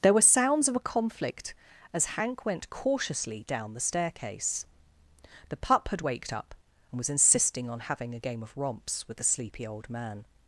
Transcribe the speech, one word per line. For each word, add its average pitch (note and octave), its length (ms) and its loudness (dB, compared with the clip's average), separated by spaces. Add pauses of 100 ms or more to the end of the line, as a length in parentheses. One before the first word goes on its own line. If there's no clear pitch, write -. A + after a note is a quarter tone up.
there G3 120 8
were G#3+ 80 6
sounds C4+ 460 6
of B3+ 80 2
a B3 40 2
conflict, - 720 -2 (400)
as E3+ 120 2
Hank A#3+ 400 -4
went G3 240 -2
cautiously - 760 -2
down A2 260 -4
the A#2+ 80 -8
staircase. E3 840 -4 (840)
The - 80 -6
pup - 320 0
had G3 120 -4
waked C3 340 -4
up, - 220 -8 (360)
and B2 80 -6
was A#2+ 100 -2
insisting C#3 600 2
on A#2 120 -8
having A#2+ 320 -4
a A#2 60 -10
game A#2 240 -6
of - 140 -12
romps C3+ 500 -4
with A2+ 120 -10
the - 80 -6
sleepy A#2 420 0
old G#2+ 240 -10
man. A2+ 340 -6 (240)